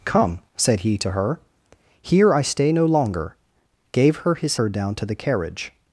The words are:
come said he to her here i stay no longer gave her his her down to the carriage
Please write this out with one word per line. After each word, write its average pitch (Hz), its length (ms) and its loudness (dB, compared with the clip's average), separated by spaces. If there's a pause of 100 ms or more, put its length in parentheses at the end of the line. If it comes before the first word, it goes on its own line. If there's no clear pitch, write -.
come 202 340 0 (160)
said 107 260 0
he 107 180 0
to 98 120 -4
her 98 280 -4 (600)
here 190 320 4
i 143 80 2
stay 143 300 0
no 165 140 2
longer 113 500 0 (560)
gave 143 260 4
her 170 180 0
his - 220 -4
her 110 140 0
down 101 260 -4
to 107 100 -6
the 101 100 -6
carriage 95 580 -6 (200)